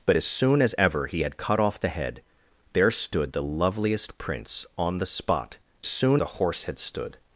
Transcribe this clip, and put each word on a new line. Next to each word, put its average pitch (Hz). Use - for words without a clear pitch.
But -
as -
soon 139
as 123
ever 78
he 82
had 73
cut -
off 104
the 92
head, 65
there 95
stood 73
the 71
loveliest 95
Prince -
on 90
the 90
spot -
soon 135
the 147
horse 85
had -
stood. -